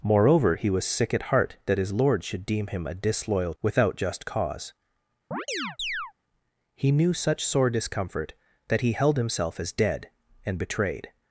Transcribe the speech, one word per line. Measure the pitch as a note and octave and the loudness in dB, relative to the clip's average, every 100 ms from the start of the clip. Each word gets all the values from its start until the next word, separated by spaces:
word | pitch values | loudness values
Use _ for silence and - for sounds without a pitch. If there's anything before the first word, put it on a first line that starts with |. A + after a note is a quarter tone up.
Moreover | G#2 G#2 A2 E3 G#2+ | 4 6 6 6 4
he | E2 G#2 | 2 0
was | F#2+ | 0
sick | - - A#2+ | -2 -2 0
at | A2 | -2
heart | - C3 - - | 0 0 0 -4
that | - G2 | -2 0
his | F#2+ | 0
lord | G2+ C#3 G#2 | 2 2 2
should | - F#2+ | -2 -8
deem | F#2+ G#2+ G2 | -2 -2 -2
him | F#2 D#2 | -6 -6
a | |
disloyal | F2+ G#2 - - G2 F2+ - | -2 -2 -2 0 0 0 -2
without | - - G#2+ | 0 4 2
just | - F#2 - | 2 -4 -4
cause. | - A2+ E2 C#2+ - _ _ _ _ _ _ - - C6+ - - C6+ C6+ C6+ _ _ _ _ _ _ | -6 -2 -2 -4 -12 _ _ _ _ _ _ -8 -6 -8 -8 -8 -6 -6 -8 _ _ _ _ _ _
He | _ C3+ | _ 2
knew | C#3+ F3 | 4 2
such | E3+ - D3+ | 2 -2 -2
sore | - C#3 B2+ | 0 2 2
discomfort | A#2 - - F2+ E2 D#2 - _ _ - | 2 -2 -4 -4 -6 -8 -12 _ _ -2
that | A2 | 0
he | A#2+ | 0
held | A2 C#3+ C#3+ | 2 2 2
himself | A#2 - E2+ - | -2 -2 -4 -4
as | F2 | -8
dead | - G#2 C2+ - _ _ - - | 0 0 0 -8 _ _ -10 -6
and | F#2 | -4
betrayed. | F2+ - F#2+ C#2+ - _ _ | -4 -2 -2 -2 -12 _ _